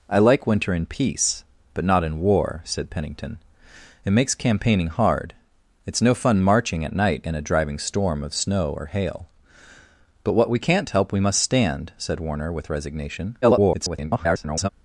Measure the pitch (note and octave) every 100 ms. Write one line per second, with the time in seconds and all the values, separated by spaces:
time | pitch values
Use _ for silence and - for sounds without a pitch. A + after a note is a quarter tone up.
0 | - G2+ G#2+ C#3 - G#2 - F2 F2 -
1 | B2+ - - - _ _ _ - F2+ F#2
2 | D#2+ D#2 F#2 F#2+ - D#2+ - - - F2
3 | D2+ - D2 D#2 _ _ - - - _
4 | - G#2 C3 - B2+ G#2 A#2+ G2+ E2 -
5 | G#2 C#2+ - - _ _ _ _ - -
6 | A#2 B2+ C3 G2+ F#2+ A2 - E2 D#2 F2
7 | G2+ D2+ - D#2 D2+ E2 D2+ D2 - G2+
8 | G2 D2 D2 - - G2 D2+ C#2+ D2 G2+
9 | F2+ - - _ _ - - - _ _
10 | _ _ - F#2+ A2+ A#2+ - C3 - G2
11 | G2 G2+ G2 - - C3 G2 C#2+ D#2 _
12 | - D#2 D#2+ D2 D#2+ E2 - D2+ D2 D2+
13 | D2 - F2+ A#2 A#2 A#2 G2+ D#2+ - D#2+
14 | D2+ E2+ E2+ D#2+ D2+ D#2 F#2 _